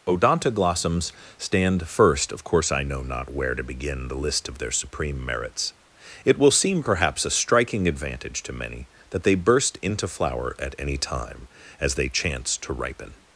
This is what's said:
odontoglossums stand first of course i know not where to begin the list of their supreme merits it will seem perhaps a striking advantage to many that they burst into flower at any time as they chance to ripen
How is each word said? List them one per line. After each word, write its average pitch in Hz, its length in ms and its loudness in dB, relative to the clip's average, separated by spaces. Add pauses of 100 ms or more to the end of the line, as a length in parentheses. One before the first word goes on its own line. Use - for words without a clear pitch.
odontoglossums 90 1040 2 (260)
stand 92 500 2
first 80 460 4
of - 140 -10
course - 260 2
i 69 120 0
know 67 200 -4
not 64 300 -8
where 65 200 -2
to 64 100 -6
begin 64 440 -6
the 65 80 -6
list 71 320 -2
of 62 100 -10
their 60 140 -6
supreme 71 540 -6
merits 60 480 -6 (500)
it 135 140 6
will 139 140 8
seem 185 320 2
perhaps 87 420 2
a 71 60 -2
striking 117 560 2
advantage 69 560 -4
to 65 100 -10
many 60 360 -10 (200)
that 92 140 -4
they 98 100 6
burst 110 440 4
into 104 300 -2
flower 62 520 -2
at 67 180 -6
any 69 220 -4
time 58 500 -6 (320)
as 71 140 0
they 65 140 0
chance 65 500 -2
to - 160 -6
ripen 62 480 -10 (120)